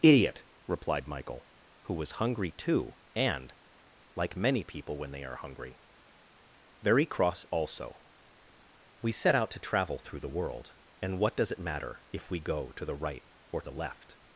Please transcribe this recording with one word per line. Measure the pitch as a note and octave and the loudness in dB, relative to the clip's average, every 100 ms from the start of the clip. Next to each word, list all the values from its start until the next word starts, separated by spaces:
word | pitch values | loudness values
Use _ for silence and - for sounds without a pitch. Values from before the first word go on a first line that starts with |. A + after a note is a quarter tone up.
'Idiot!' | D#3+ C#3 E2+ - - - | 10 10 6 0 -20 -16
replied | - E2+ - D2+ C2+ | -6 -4 0 -2 -2
Michael, | C#2+ C2 A#1+ - - - - | -8 -8 -12 -14 -20 -20 -16
who | - | -6
was | E2 D#2 | -4 -4
hungry | - A#2 A2+ F2+ | -2 -2 0 -4
too, | - - C#3+ A1+ - - | -4 0 0 0 -12 -8
and, | - C3 C#2+ C2 - - - - - - | -2 -2 -2 -8 -20 -20 -20 -20 -20 -12
like | - F2 | -4 -4
many | F2+ A2+ C3 | 0 0 0
people | - D2+ - D2 | -4 -10 -6 -6
when | C#2+ | -6
they | C#2 | -8
are | C2+ | -8
hungry, | B1+ C#2+ C2 C2 C2+ - - - - - - - - - - | -10 -10 -10 -12 -14 -20 -20 -20 -20 -20 -20 -20 -20 -20 -2
very | G#2 B2 | 4 4
cross | D#3+ - F2+ F2+ - | 4 4 2 2 -2
also. | E2+ D#2 - B1 - - - - - - - - - - - | -2 -2 -4 -10 -12 -20 -20 -20 -20 -20 -20 -20 -20 -20 -4
'We | A#2 | -2
set | - F#3 | 2 4
out | C3+ A2+ | 4 2
to | - | -4
travel | - G2+ F2+ C#2+ | 0 0 2 -4
through | - F2+ | -6 -8
the | D2 | -4
world, | D#2 D#2+ A#1 - - - - | -2 -2 -4 -10 -20 -20 -6
and | F#2+ F#2 | -4 2
what | G#2+ - | 2 4
does | A2 | 0
it | - | -2
matter | E2+ D2 A#1+ - - | -4 -4 -6 -10 -10
if | - - | -10 -4
we | F2 | -4
go | D#2 D2+ C2 | -2 -2 -4
to | - D2+ | -8 -8
the | |
right | C#2+ D2+ C2 - - - | -4 -4 -6 -14 -20 -8
or | E2 | -6
the | D2 | -6
left? | C#2+ D#2+ - - - - | -8 -8 -8 -20 -20 -20